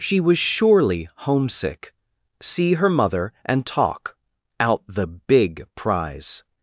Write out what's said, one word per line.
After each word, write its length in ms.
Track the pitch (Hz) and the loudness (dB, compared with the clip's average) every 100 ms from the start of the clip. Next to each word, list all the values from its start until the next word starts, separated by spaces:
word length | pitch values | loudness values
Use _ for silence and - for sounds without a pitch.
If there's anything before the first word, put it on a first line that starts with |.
She 180 | - 196 | 0 0
was 200 | 170 170 | 2 2
surely 680 | - - 220 202 120 87 82 | 0 2 4 4 4 -2 -6
homesick 760 | - - 139 131 - 80 - - _ _ _ _ _ | -10 -2 0 0 -2 -4 -6 -20 _ _ _ _ _
see 300 | - - 175 | -4 0 0
her 160 | 170 196 | 2 2
mother 440 | 165 101 90 98 _ | 2 0 0 -6 _
and 200 | - 131 | -2 -2
talk 500 | 127 - 101 - - _ _ _ _ _ | -2 0 -2 -2 -14 _ _ _ _ _
out 240 | 117 107 - | 0 0 -2
the 200 | 95 87 | -6 -6
big 600 | 85 - 135 95 80 - | -8 2 4 4 -4 -18
prize. 680 | - 110 92 80 69 - - _ _ | -8 -2 -2 -4 -8 -8 -8 _ _